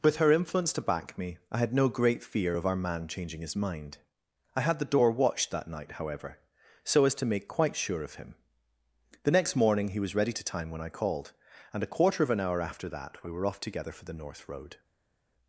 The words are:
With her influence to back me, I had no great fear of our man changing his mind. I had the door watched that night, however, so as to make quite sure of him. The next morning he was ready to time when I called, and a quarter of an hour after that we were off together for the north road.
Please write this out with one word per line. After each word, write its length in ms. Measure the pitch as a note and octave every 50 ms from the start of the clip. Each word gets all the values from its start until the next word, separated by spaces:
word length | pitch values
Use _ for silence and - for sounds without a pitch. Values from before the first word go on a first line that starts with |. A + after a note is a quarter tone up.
| -
With 140 | D#3 D3+
her 140 | - E3 D3+
influence 420 | D3+ E3+ F3+ - - F#3 F3 E3 -
to 80 | -
back 340 | - - F2+ E2 - - -
me, 220 | - F#2 F2+ E2+ - _ _
I 80 | - A#2
had 140 | A#2+ A2 A#2
no 140 | C3+ C3+
great 360 | C3 - - A#2+ A#2+ A#2+ - -
fear 340 | - - A2+ F#2 F2 F2
of 100 | F2 E2
our 100 | F#2+ F#2+
man 300 | F#2+ F#2 F2+ E2+ E2 E2
changing 360 | D#2+ - F#2+ F2+ E2 E2 D#2+
his 120 | E2 D#2+ -
mind. 440 | G2+ G2+ G2 F2 D#2 D2 D2 - - _ _ _ _ _ _ _ _ _ _ _
I 60 | C3
had 180 | A#2+ D#3 E3 C#3+
the 120 | C#3+ A#2
door 200 | C#3 C3+ B2 A#2
watched 400 | A2+ B2 C3+ B2 - - - -
that 160 | F#2+ E2 -
night, 240 | E2 E2 D2+ D2+ -
however, 480 | - - E2 D#2 D2 C#2+ - C2+ - _ _ _ _ _ _ _ _ _ _
so 180 | - - D3+ C#3
as 100 | C#3 B2+
to 100 | - C#3
make 220 | A#2 G#2+ G2+ -
quite 280 | - - - D#3+ D3 D#3
sure 260 | - - - F#2 D#2+
of 120 | D2+ D2 -
him. 220 | - - - - _ _ _ _ _ _ _ _ _ _ _ _ _ _ _ - _ _
The 80 | D3
next 240 | D#3 F#3 E3+ - -
morning 340 | C3 A2+ A2 G#2 G#2 G2+ G2+
he 100 | F#2+ G#2+
was 160 | G2+ F#2 F#2+
ready 160 | G#2 G#2+ A#2
to 120 | A2+ - -
time 260 | - - F2 E2 D#2+
when 120 | D#2+ D#2+
I 60 | D#2+
called, 460 | E2 - - A2+ G2+ E2 C#2+ C#2 - _ _ _ _ - - - - -
and 100 | G#2 G2+
a 100 | - -
quarter 300 | - E3 F#3+ F#3 - D#3
of 60 | B2
an 100 | A#2 G2+
hour 220 | F#2+ F2+ F2+ F2
after 260 | E2+ D#2+ - - -
that 340 | F2 D#2 D2 C#2 D2 - - -
we 80 | E2+
were 140 | E2+ F2 F#2+
off 140 | G2 F#2+ -
together 320 | - A2 F#2+ E2+ D2+ E2
for 140 | D#2+ - -
the 80 | F2+ E2
north 340 | D#2+ D#2 D2 - - -
road. 300 | - D2 C2+ C2+ D2+ - _ _ _ _ _ _ _ _ _ _ _ _ _ _